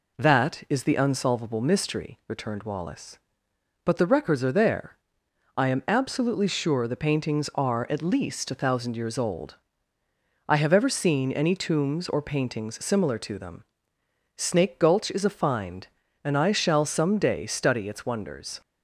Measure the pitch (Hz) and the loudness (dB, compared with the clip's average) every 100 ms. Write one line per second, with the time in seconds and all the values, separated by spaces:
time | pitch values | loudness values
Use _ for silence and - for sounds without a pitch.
0 | _ - 147 135 139 - - 139 - 143 | _ 0 6 6 4 -4 -4 -2 2 2
1 | 139 131 135 120 117 113 131 196 - 104 | 2 2 0 0 -2 -2 2 2 0 -6
2 | 76 120 - 117 113 104 107 98 82 - | -8 -16 -10 -8 -6 -8 -6 -6 -8 -12
3 | - - _ _ _ _ _ _ - 170 | -18 -20 _ _ _ _ _ _ -2 0
4 | 175 277 294 139 131 151 220 90 - _ | 4 2 2 0 2 2 2 0 -8 _
5 | _ _ _ _ _ - 131 131 - 226 | _ _ _ _ _ -2 0 0 2 0
6 | 269 - 240 214 202 - 170 135 117 - | 0 -2 -2 2 0 0 0 0 0 -2
7 | 156 151 156 147 143 - 131 117 123 147 | 0 0 0 -2 -2 -2 0 0 -2 -2
8 | 160 277 143 - - 131 135 127 123 113 | 0 0 -2 -6 -8 -2 0 0 -2 -4
9 | 113 123 117 85 69 - _ _ _ _ | -4 -2 -4 -4 -10 -16 _ _ _ _
10 | _ _ _ _ - 147 151 190 262 - | _ _ _ _ 0 2 6 4 4 0
11 | 185 143 131 135 160 190 - 156 139 156 | 2 2 0 0 0 0 0 0 0 -2
12 | 180 147 143 147 127 113 110 - - 202 | -2 -4 -2 -4 -4 -4 -8 -8 0 2
13 | 165 110 - 98 92 90 - _ _ _ | 2 -2 -6 -10 -10 -14 -20 _ _ _
14 | _ _ _ - - 175 185 - 160 196 | _ _ _ -8 0 2 2 4 4 4
15 | - - 196 - 156 120 92 90 - _ | 0 -2 -2 0 -2 -2 -6 -10 -16 _
16 | _ _ 147 143 170 208 - 151 151 - | _ _ -2 2 2 2 2 2 2 0
17 | 165 214 143 82 80 - 147 117 98 104 | 0 2 0 0 -6 -2 0 0 -4 -8
18 | - 117 90 69 - - _ _ | -6 -6 -8 -12 -14 -16 _ _